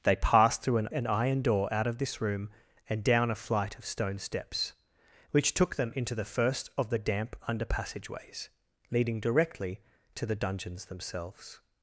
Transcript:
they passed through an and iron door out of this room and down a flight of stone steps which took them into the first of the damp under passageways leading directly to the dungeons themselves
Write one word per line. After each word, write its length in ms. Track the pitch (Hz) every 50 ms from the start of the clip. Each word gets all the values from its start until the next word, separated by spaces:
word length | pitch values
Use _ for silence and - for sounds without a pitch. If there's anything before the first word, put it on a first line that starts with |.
| -
they 120 | 104 98
passed 460 | - - - - 110 110 117 - -
through 160 | - 135 120
an 120 | 113 107 -
and 160 | - 147 120
iron 360 | 117 107 107 120 135 135 135
door 300 | 123 127 107 98 98 -
out 140 | 110 107 113
of 120 | 120 117 123
this 220 | 139 - - -
room 300 | 117 104 101 98 101 101 - - _ _ _ _ _ -
and 140 | 113 107
down 280 | 104 127 120 120 120 117
a 40 | 110
flight 420 | - - - 113 104 98 95 -
of 80 | - -
stone 340 | - - - 107 98 98 95
steps 540 | - - - 92 - _ - - - - - _ _ _ _ _ _ _ _ - - _
which 220 | - 147 143 -
took 220 | - - 180 - -
them 180 | - 123 113 -
into 200 | 135 120 - 120
the 100 | 110 98
first 460 | - - - 117 127 135 - - - _
of 120 | - 127 110
the 100 | 120 110
damp 380 | 104 - 101 104 110 120 - - -
under 180 | - 117 107 107
passageways 840 | - - - 101 - - 98 - - - - - - - - - - _ _ _ _ _ _ _ _
leading 300 | 120 120 120 113 113 110
directly 600 | 104 117 117 147 165 160 - - 98 92 95 - _ _ _ _ _ _ _
to 100 | - 120
the 100 | 107 110
dungeons 520 | 104 104 95 98 95 - 90 90 95 -
themselves 720 | - 92 90 - - - 90 85 90 - - - - - - _ _ _ _